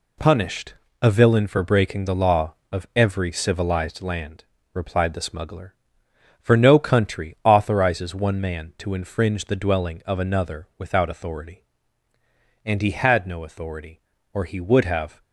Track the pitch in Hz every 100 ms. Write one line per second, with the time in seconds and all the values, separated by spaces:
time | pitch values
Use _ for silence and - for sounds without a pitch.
0 | _ _ 156 117 90 - - - _ _
1 | 120 101 117 113 104 101 87 101 95 101
2 | 95 92 92 85 78 _ _ 98 - 120
3 | 113 98 87 - - 90 87 85 80 -
4 | 92 85 78 78 _ _ _ 92 85 90
5 | 85 82 - 82 82 92 92 _ _ _
6 | _ _ _ _ - 117 123 147 - 123
7 | 104 - 80 - 113 104 - 104 92 85
8 | 90 95 101 98 95 85 80 - 101 95
9 | 90 - 113 104 - 98 98 95 87 82
10 | - 92 92 95 87 76 - _ 92 95
11 | 85 82 90 78 76 - _ _ _ _
12 | _ _ _ _ _ _ 110 101 104 -
13 | 131 120 92 85 80 - 80 78 80 80
14 | _ _ _ 101 87 95 87 131 92 82
15 | 78 _ _